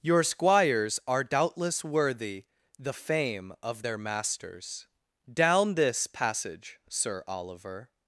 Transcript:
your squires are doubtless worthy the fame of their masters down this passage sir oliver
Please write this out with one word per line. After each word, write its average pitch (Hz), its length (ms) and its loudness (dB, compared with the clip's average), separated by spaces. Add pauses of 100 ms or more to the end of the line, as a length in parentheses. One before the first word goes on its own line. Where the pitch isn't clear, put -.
your 165 200 6
squires 151 840 4
are 131 160 0
doubtless 165 600 0
worthy 127 640 0 (340)
the 139 140 -6
fame 113 680 -2
of 113 220 -6
their 117 160 -4
masters 104 880 -6 (440)
down 180 440 4
this 143 320 2
passage - 720 -6 (100)
sir 98 380 -4
oliver 92 640 -10 (180)